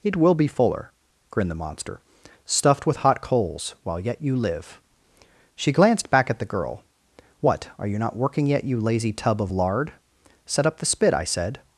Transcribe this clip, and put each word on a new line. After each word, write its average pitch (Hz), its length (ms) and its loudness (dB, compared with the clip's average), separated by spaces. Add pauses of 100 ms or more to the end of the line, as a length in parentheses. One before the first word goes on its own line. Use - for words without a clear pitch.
"It 202 120 -2
will 175 200 6
be 151 120 2
fuller," - 440 0 (380)
grinned 90 220 -2
the 80 40 -6
monster. - 460 -10 (440)
"Stuffed - 400 2
with 151 120 0
hot 135 240 2
coals 92 640 -2
while 85 160 -4
yet 113 220 -6
you 139 160 -2
live." 85 440 -4 (720)
She - 180 -2
glanced 202 380 4
back 131 200 4
at - 80 -2
the 104 80 -6
girl. 73 380 -6 (560)
"What, - 280 0 (100)
are - 80 -6
you 104 120 -2
not 113 180 -4
working 139 300 0
yet, 143 180 0
you 123 160 -2
lazy 113 320 0
tub 107 300 0
of 95 100 -4
lard? 95 420 -2 (540)
Set 147 200 0
up 156 120 -2
the 160 80 -6
spit, - 260 2
I 76 120 -2
said!" 90 360 -4 (160)